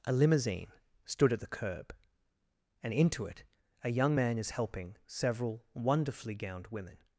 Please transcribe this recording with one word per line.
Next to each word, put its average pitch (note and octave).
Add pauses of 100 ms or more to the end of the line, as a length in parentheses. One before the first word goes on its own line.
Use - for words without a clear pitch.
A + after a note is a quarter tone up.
A C3+
limousine B2+ (340)
stood -
at A2+
the -
curb, - (880)
and A2+
into D3+
it - (400)
a B2+
young C3+
man A#2+
is A2
helping F#2+ (100)
several A#2
wonderfully B2+
gowned F#2+
women. F#2+ (220)